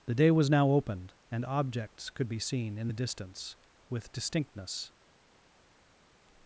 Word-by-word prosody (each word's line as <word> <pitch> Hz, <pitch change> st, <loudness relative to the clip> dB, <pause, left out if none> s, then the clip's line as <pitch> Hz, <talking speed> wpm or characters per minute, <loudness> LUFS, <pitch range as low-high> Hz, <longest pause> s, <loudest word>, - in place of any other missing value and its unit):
The 120 Hz, -, 0 dB
day 155 Hz, +5 st, +8 dB
was 155 Hz, -3 st, +6 dB
now 140 Hz, -2 st, +7 dB
opened, 105 Hz, -10 st, +1 dB, 0.2 s
and 120 Hz, 0 st, -3 dB
objects 125 Hz, -4 st, -3 dB
could 135 Hz, -, -3 dB
be 115 Hz, 0 st, -4 dB
seen 110 Hz, -2 st, -2 dB
in 115 Hz, +1 st, -3 dB
the 120 Hz, -, -2 dB
distance, 110 Hz, -5 st, -6 dB, 0.3 s
with 120 Hz, -3 st, -6 dB
distinctness. 125 Hz, -, -4 dB
120 Hz, 140 wpm, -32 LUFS, 110-140 Hz, 0.3 s, day